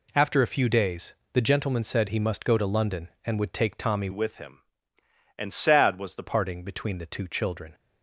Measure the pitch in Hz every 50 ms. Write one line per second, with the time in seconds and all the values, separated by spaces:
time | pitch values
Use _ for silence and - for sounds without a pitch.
0 | _ _ _ 143 147 - - 143 123 - - 139 127 117 110 117 104 95 87 85
1 | - - - _ _ _ _ 123 113 120 139 143 - 143 131 117 110 - - 117
2 | 107 - 107 110 107 110 107 - - - 117 107 104 98 101 110 110 107 95 85
3 | 85 - _ _ _ 117 110 104 104 98 - - 117 104 - - - 117 107 101
4 | 101 95 95 101 110 107 - - 82 67 65 _ _ _ _ _ _ _ _ _
5 | _ _ _ _ _ _ _ - 107 101 - - - 156 151 147 131 104 92 92
6 | 98 92 - - 95 - - 113 98 92 90 87 87 95 - - - 110 95 90
7 | 85 - - - 98 90 - - 113 95 87 - 82 78 - _ _ _ _ _